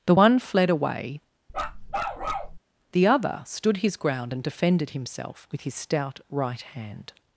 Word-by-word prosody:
The 175 - +8
one 210 +8 +9
fled 185 -6 +2
away; 150 -3 -1 1.7
the 180 +2 +5
other 275 +6 +3
stood 215 -2 0
his 195 -2 0
ground 130 -4 -2
and 130 0 -5
defended 170 +1 +1
himself 130 -4 -9
with 145 - -7
his 140 -4 -7
stout 140 -3 -3
right 130 -4 -3
hand. 110 -5 -13
150 Hz, 140 wpm, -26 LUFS, 135-185 Hz, 1.7 s, one